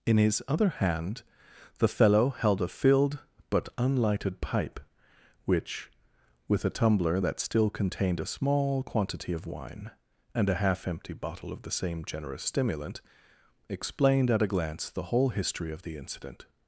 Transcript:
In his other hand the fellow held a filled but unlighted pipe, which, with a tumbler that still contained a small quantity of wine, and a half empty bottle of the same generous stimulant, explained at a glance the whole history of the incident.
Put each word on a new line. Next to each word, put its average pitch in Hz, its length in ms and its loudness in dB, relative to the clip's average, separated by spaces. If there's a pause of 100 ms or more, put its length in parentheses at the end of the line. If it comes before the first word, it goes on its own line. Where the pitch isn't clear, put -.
In 110 120 6
his 107 300 4
other 180 220 2
hand 87 540 -2 (540)
the 113 100 2
fellow 107 420 4
held 104 320 0
a 90 60 0
filled 139 520 2 (300)
but 92 280 0
unlighted 117 640 0
pipe, - 380 -4 (680)
which, - 460 0 (560)
with 104 180 0
a 98 40 2
tumbler 92 500 2
that 92 220 0
still 110 300 2
contained 92 500 0
a 82 60 -4
small 139 580 -2
quantity - 500 -4
of 82 140 -4
wine, 76 440 -10 (440)
and 104 140 2
a 90 80 2
half 95 300 0
empty 85 280 -6
bottle 85 380 -8
of - 100 -10
the 82 80 -8
same 85 340 -4
generous 71 380 -8
stimulant, 87 580 -4 (680)
explained 135 640 2
at 110 120 4
a 104 40 4
glance 82 440 -2
the 90 140 -6
whole 127 260 2
history 90 420 -4
of 78 100 -10
the 80 140 -8
incident. 67 500 -12 (200)